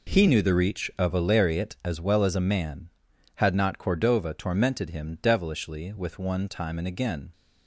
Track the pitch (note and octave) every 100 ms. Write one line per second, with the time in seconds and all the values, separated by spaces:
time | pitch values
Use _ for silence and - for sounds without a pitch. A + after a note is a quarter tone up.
0 | - F#3+ G3+ A#2 F#2 F2+ F#2 - - -
1 | F2+ F2+ F2 A2 F2+ E2 G#2 - F2 E2+
2 | F2 G#2+ G2 F#2 F#2 G2+ D#2+ D2 E2+ _
3 | _ _ _ - G2+ F#2+ F#2+ - - E2+
4 | A2+ A#2 E2 D2+ F#2+ F2+ B2+ C3 E2 E2
5 | D2+ E2 A#2 A2+ E2 D#2 - D#2 F2 G#2
6 | F2 - F#2 F#2 F#2+ - D#2+ E2 F2 F2+
7 | B2+ D#2 D#2+ - _ _